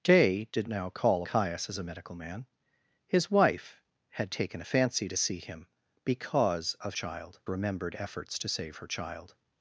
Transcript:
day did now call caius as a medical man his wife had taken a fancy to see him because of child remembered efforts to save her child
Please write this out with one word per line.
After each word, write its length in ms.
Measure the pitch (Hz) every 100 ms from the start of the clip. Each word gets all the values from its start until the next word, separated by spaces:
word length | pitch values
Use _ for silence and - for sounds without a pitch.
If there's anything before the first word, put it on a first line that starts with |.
day 420 | - 180 110 95 110
did 160 | 120 110
now 220 | 104 92
call 340 | - 120 90
caius 460 | 87 117 95 85 -
as 80 | 98
a 60 |
medical 320 | 87 85 -
man 300 | 87 82 101 135 _ _ _ _ _ _
his 240 | 185 -
wife 500 | 202 156 85 - - _ _ _
had 180 | - 101
taken 320 | - 95 87
a 40 |
fancy 440 | 85 131 127 - 95
to 80 |
see 240 | 90 - 90
him 280 | - 80 82 _ _ _
because 720 | - 127 - 147 107 87 82 -
of 140 | 104
child 480 | - 90 82 82 - -
remembered 480 | 92 101 92 87 -
efforts 400 | 101 - - -
to 100 | 110
save 280 | - 80 78
her 100 | 85
child 480 | - 82 82 92 _ _ _